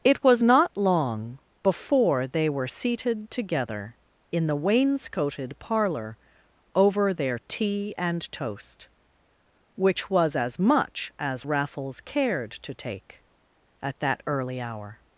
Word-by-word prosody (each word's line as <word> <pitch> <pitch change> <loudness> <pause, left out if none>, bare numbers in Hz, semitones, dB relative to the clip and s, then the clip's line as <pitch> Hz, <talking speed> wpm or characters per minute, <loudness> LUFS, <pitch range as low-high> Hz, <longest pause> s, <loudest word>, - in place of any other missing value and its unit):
It 275 +2 +5
was 245 -3 +7
not 255 - +6
long 135 - 0 0.2
before 190 - +3
they 155 +3 +1
were 135 -3 -2
seated 230 - -2
together 120 - -4 0.3
in 170 -1 0
the 150 -2 +1
wainscoted 175 - 0
parlor 165 - -2 0.6
over 200 0 +4
their 130 -6 -2
tea 205 -1 -2
and 170 -1 -2
toast, 100 - -8 0.9
which 190 0 +2
was 170 -5 +3
as 120 +3 -2
much 265 +10 +2
as 135 -2 -3
Raffles 140 -2 -3
cared 230 - -1
to - - -10
take - - -10 0.6
at - - -6
that - - 0
early 130 -3 -3
hour. 115 -2 -10
165 Hz, 125 wpm, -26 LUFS, 130-210 Hz, 0.9 s, was